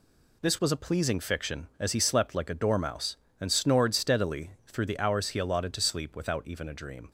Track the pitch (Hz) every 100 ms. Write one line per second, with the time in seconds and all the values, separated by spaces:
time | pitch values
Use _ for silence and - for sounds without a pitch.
0 | _ _ _ _ 165 - 160 147 - 175
1 | 143 95 - 87 - 76 85 _ 101 113
2 | - 123 104 87 82 85 107 104 78 58
3 | - - _ _ 95 - 143 127 117 -
4 | - 120 90 73 87 - - - 101 104
5 | 104 104 101 101 90 87 90 - - 85
6 | 78 - 78 80 80 87 80 71 71 65
7 | 58